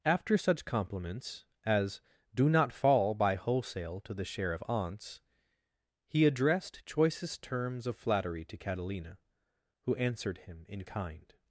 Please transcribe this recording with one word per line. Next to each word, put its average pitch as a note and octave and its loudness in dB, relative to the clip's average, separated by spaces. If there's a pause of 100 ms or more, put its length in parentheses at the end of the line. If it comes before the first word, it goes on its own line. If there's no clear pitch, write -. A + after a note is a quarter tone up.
After - 2
such - 2
compliments, F#2+ -4 (180)
as G2+ 2 (320)
do B2+ 4
not D#3 4
fall A2+ 4
by G#2 4
wholesale F#2+ -2
to G2+ -8
the F#2+ -4
share F#2 -2
of E2 -4
aunts, G#2 -4 (880)
he D#3 4
addressed D3 2
choicest D#3+ 0
terms B2 -6
of B2 -4
flattery F#2 0
to - -12
Catalina, F#2 -6 (640)
who B2 0
answered A#2 -2
him E2 -14
in G2+ -8
kind. E2 -8 (160)